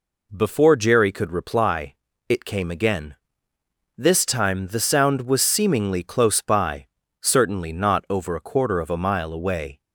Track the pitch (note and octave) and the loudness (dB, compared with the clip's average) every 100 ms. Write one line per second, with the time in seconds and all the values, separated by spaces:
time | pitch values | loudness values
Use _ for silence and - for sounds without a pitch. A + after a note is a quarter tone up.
0 | _ _ _ G2 G#2+ - D#3 C#3 G#2+ A#2 | _ _ _ -4 -2 4 6 6 4 4
1 | G2+ - F2+ E2+ - A#2 G#2+ E2 C#2+ _ | 4 0 -4 -4 -2 0 0 -2 -8 _
2 | _ _ _ A#2+ - G2+ F2 E2+ A2 F#2 | _ _ _ -4 -2 -4 -4 -2 -2 -2
3 | D2+ - _ _ _ _ _ _ _ - | -8 -18 _ _ _ _ _ _ _ -2
4 | C#3 F3+ - B2+ G2 F#2 F#2 A2+ - D3 | 2 2 0 -2 -2 -2 -4 -6 0 2
5 | C#3 C3+ B2 C3+ - - G#3 C3+ G2+ F2+ | 2 0 0 0 0 0 2 2 0 -2
6 | - - A2+ - - G#2+ E2+ C#2+ - _ | -4 0 2 2 0 0 0 -6 -14 _
7 | _ _ - C#3 G#2 G2 E2 E2 G#2 F#2 | _ _ 0 2 2 -2 -6 -2 0 0
8 | _ G2 F2+ E2 - C3+ B2+ F2+ D#2+ E2+ | _ -4 -4 -8 -4 -2 0 -2 -2 -2
9 | F#2 G2 D#2+ E2 F#2 F2 D2 C#2 _ | -2 -2 -4 -6 -4 -4 -8 -14 _